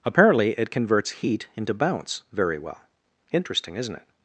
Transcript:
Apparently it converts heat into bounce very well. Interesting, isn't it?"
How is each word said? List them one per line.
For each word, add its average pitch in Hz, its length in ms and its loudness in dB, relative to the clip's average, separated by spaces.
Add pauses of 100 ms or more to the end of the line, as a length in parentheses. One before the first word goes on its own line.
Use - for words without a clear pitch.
Apparently 123 540 4
it 113 140 -2
converts 107 400 2
heat - 360 -4 (100)
into 110 160 -4
bounce 135 600 -4
very 87 260 0
well. 76 240 -12 (500)
Interesting, 123 440 -4
isn't 110 200 -6
it?" - 100 -20 (180)